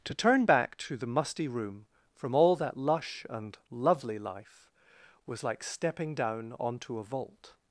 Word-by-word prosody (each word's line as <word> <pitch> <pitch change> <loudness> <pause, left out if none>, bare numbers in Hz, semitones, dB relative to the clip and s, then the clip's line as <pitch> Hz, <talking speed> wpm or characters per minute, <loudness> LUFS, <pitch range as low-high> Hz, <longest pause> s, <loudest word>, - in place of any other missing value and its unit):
To - - -6
turn 245 +3 +6
back - - +5
to 145 - -7
the 130 - -6
musty 150 +5 -1
room 105 -5 -7 0.3
from 135 -3 -7
all 170 +5 +8
that 155 -4 -4
lush 150 +3 -1
and 110 -3 -10
lovely 120 -3 +1
life 100 0 -12 0.6
was - - -8
like - - -3
stepping 165 -2 -3
down 115 0 -3
onto 120 0 -5
a 110 - -7
vault. 130 +5 -9
130 Hz, 165 wpm, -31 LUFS, 110-155 Hz, 0.6 s, all